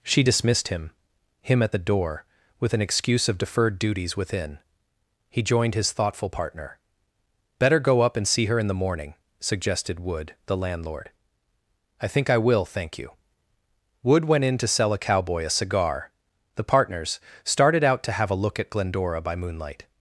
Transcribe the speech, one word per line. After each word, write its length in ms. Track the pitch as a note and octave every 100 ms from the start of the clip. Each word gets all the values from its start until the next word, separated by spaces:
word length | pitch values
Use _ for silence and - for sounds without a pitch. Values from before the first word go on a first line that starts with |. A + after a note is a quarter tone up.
She 200 | - -
dismissed 480 | B2+ - A#2 A#2+ -
him 220 | F2 D#2 _ _ _ _ _
him 200 | - B2+
at 120 | A2
the 80 | G2+
door 460 | F2 G2+ E2 D#2 _ _ _ _
with 140 | A#2+
an 80 | A2+
excuse 480 | G2+ - - A#2+ -
of 80 | G2
deferred 420 | G2 - A2+ F#2+
duties 380 | G#2+ F#2+ F2+ -
within. 400 | F#2 G2 D2+ D2 _ _ _ _ _ _ _
He 140 | -
joined 320 | A2 A#2+ A#2
his 180 | A2 G#2
thoughtful 360 | - G#2 - G2
partner. 500 | - D#2+ E2+ D2 - _ _ _ _ _ _ _ _
"Better 220 | B2+ D#3+
go 220 | C#3 B2+
up 160 | A#2+ -
and 100 | G2
see 200 | - G#2+
her 120 | A#2
in 80 | G#2
the 140 | F#2+
morning," 320 | F#2 E2+ D2 - _ _
suggested 600 | - G2+ G2 F2+ - F2
Wood, 360 | F2+ D#2+ D#2 - -
the 100 | F#2+
landlord. 540 | F#2 F2 E2 D2+ - _ _ _ _ _ _ _ _ _
"I 60 | G#2+
think 200 | C#3+ C3+
I 100 | A#2+
will, 260 | A2+ A2+
thank 320 | F2 - E2 -
you." 160 | B1 _ _ _ _ _ _ _ _ _
Wood 220 | A#2+ D#3+
went 200 | D#3 D3+
in 120 | C3 B2+
to 100 | A2+
sell 260 | - A2
a 60 | G#2
cowboy 460 | - G2 F2+ E2+
a 60 | D#2
cigar; 600 | - F#2+ G2 E2+ C#2 - _ _ _ _
the 100 | -
partners 560 | - C3+ B2+ F2+ D#2+ - - -
started 380 | - - C#3+ E3
out 200 | C#3+ B2+
to 60 | -
have 200 | G2 G#2
a 100 | F#2+
look 180 | G#2 -
at 120 | G2+
Glendora 500 | G#2+ F#2 F#2+ F#2 E2
by 160 | E2 F2
moonlight. 480 | F2 E2 D2+ C#2+ - _